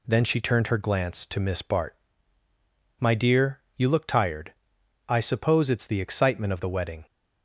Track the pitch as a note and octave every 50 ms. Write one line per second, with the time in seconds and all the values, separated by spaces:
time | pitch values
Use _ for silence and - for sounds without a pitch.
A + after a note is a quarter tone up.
0 | _ - A2+ A#2 A#2+ - - A#2+ - - A#2+ A#2 A2+ - A#2+ G#2+ G2+ G#2+ G2+ F#2+
1 | F2+ F2 - - - - - G#2 G2 F#2+ F2+ - - _ G#2 F#2 D#2+ - _ _
2 | _ _ _ _ _ _ _ _ _ _ _ _ _ _ _ _ _ _ _ _
3 | B2 A#2 A#2 G#2+ A#2+ B2 B2 B2+ C3+ C3+ C3+ _ _ _ _ - B2 B2+ D#3 D#3
4 | - - - B2 G#2 F2 D#2 D#2 D#2 - _ _ _ _ _ _ _ _ _ _
5 | _ - A#2+ A#2 A2+ - C3 A2 - D#3 D#3+ D#3+ D3+ C3 B2+ G#2 - - G#2+ G2
6 | F#2 - - - C3+ C3+ A2+ G2 G#2+ G2 F#2+ F2+ F#2+ F#2 F2+ F#2 F2+ E2+ E2 D#2+
7 | D#2 _ _ _ _ _ _ _